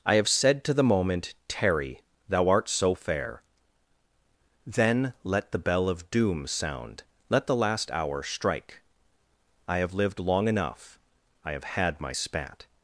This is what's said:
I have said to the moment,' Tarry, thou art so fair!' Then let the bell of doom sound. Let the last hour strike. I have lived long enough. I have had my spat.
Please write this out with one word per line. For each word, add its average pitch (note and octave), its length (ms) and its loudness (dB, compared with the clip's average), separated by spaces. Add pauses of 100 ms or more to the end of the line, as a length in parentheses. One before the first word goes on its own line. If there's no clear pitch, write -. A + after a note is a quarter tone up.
I G2 120 4
have G#2+ 120 4
said C#3 360 2
to D3 100 -2
the C3+ 100 4
moment,' F#2 520 2 (120)
Tarry, D2+ 540 0 (260)
thou F#2 220 2
art G2 180 4
so F#2 280 2
fair!' C2+ 480 -6 (1200)
Then A#2+ 460 2 (100)
let F#2+ 280 -2
the G2 80 -4
bell F#2 300 0
of F2 200 -6
doom F#2 380 0
sound. B1 560 -8 (260)
Let C3+ 160 2
the C#3 100 0
last A2 360 -2
hour C#2+ 320 -4
strike. - 580 -4 (840)
I F2+ 100 -2
have F2+ 160 -2
lived G2 260 -2
long F#2 280 2
enough. G2 520 -4 (460)
I D#2 60 -4
have C#2+ 120 -8
had E2+ 380 -2
my C2+ 120 -8
spat. - 560 -8 (160)